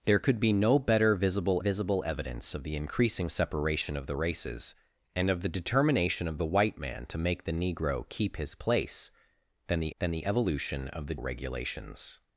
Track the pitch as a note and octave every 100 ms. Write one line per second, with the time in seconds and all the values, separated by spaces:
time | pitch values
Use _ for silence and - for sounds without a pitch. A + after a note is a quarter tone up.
0 | - G2+ - A2+ A2+ G2+ G#2+ C#3 B2+ A2
1 | A2 G2+ F#2+ G2 F#2 F#2 G2+ G2 G2 F#2+
2 | D#2+ D2+ C#2+ A#1 - D2+ C2+ D2+ D2+ -
3 | A#2+ - E2+ - F#2 D2+ D#2 D#2 - D2
4 | C#2 C#2+ E2 D#2 C2 A#1 - - _ _
5 | _ F2+ F#2+ F2+ F2+ F2 - B2+ D3+ A#2+
6 | F2+ - E2+ D2+ D#2+ F#2+ G#2+ - C#2 A1+
7 | - E2 F2 F2 - E2 F2+ E2 D#2 C2
8 | - - G#2+ - D2 - - A#2 - -
9 | - _ _ _ _ _ - E2+ D#2+ -
10 | F2 E2 - G#2+ G#2 C#2+ - C#2 C2+ -
11 | D2 D2+ B1+ B1 C2+ B1 A#1+ - G#1 G1+
12 | - - _